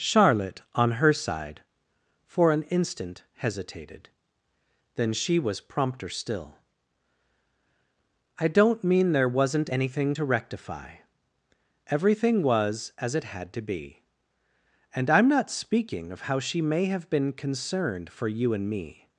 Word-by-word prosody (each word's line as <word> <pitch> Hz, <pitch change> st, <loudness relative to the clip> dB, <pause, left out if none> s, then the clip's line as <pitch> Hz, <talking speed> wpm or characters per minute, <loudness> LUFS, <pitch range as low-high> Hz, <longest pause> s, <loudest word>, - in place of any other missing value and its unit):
Charlotte, 115 Hz, -, +4 dB
on 120 Hz, -1 st, +3 dB
her 155 Hz, +6 st, +5 dB
side, 80 Hz, -, -6 dB, 0.6 s
for 170 Hz, -2 st, +4 dB
an 155 Hz, 0 st, 0 dB
instant, 170 Hz, -, -3 dB
hesitated; -, -, -7 dB, 0.9 s
then 115 Hz, -2 st, 0 dB
she 110 Hz, +11 st, +1 dB
was 105 Hz, -, -2 dB
prompter 130 Hz, -3 st, -4 dB
still. -, -, -7 dB, 1.8 s
"I 160 Hz, -, +3 dB
don't 215 Hz, +6 st, +4 dB
mean 185 Hz, 0 st, +4 dB
there 135 Hz, -4 st, +3 dB
wasn't 135 Hz, +4 st, +1 dB
anything 130 Hz, +2 st, 0 dB
to 150 Hz, +1 st, -2 dB
rectify; 125 Hz, -4 st, -4 dB, 0.9 s
everything 210 Hz, +7 st, +3 dB
was 110 Hz, -3 st, +1 dB
as 120 Hz, +2 st, -4 dB
it 160 Hz, -, 0 dB
had 90 Hz, -2 st, -11 dB
to 115 Hz, -, -6 dB
be, 85 Hz, -10 st, -9 dB, 0.9 s
and 130 Hz, 0 st, -2 dB
I'm 230 Hz, +6 st, +8 dB
not 270 Hz, -5 st, +3 dB
speaking 220 Hz, -, -3 dB
of 95 Hz, -, -13 dB
how 135 Hz, -1 st, -1 dB
she 135 Hz, +6 st, -2 dB
may 160 Hz, +4 st, +1 dB
have 190 Hz, -3 st, -4 dB
been 140 Hz, -4 st, +1 dB
concerned 135 Hz, -, -4 dB
for 110 Hz, -, -6 dB
you 115 Hz, +2 st, -1 dB
and 100 Hz, -1 st, -3 dB
me. 95 Hz, -8 st, -8 dB
135 Hz, 135 wpm, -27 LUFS, 110-170 Hz, 1.8 s, I'm